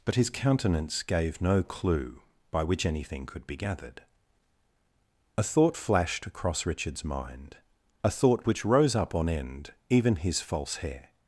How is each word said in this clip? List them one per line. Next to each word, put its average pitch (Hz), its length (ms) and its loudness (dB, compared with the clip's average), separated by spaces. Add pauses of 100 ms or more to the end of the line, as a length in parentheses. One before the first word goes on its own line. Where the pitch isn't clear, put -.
But 110 120 -2
his 120 140 4
countenance 92 720 0
gave 82 380 0
no 92 200 4
clue 71 600 -2 (280)
by 80 140 0
which 87 220 0
anything 76 400 -4
could - 200 -14
be 71 100 -10
gathered. 95 460 -8 (1400)
A - 60 0
thought 156 340 4
flashed - 500 0
across - 400 -4
Richard's 78 380 -4
mind; 67 540 -8 (480)
a 101 60 4
thought 123 360 2
which 110 180 0
rose 131 300 4
up 95 180 0
on 82 160 2
end 69 440 -6 (160)
even 120 260 4
his 82 260 -2
false - 360 -6
hair. 69 340 -10 (160)